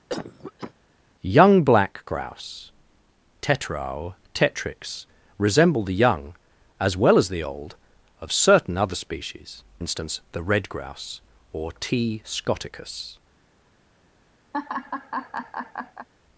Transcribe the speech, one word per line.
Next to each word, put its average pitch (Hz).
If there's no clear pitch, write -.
Young 170
black 110
grouse -
(Tetrao 73
tetrix) -
resemble 117
the 95
young 87
as 95
well 160
as 110
the 90
old 71
of 80
certain 170
other 98
species, -
instance 82
the 87
red 101
grouse -
or 80
T. 117
scoticus. -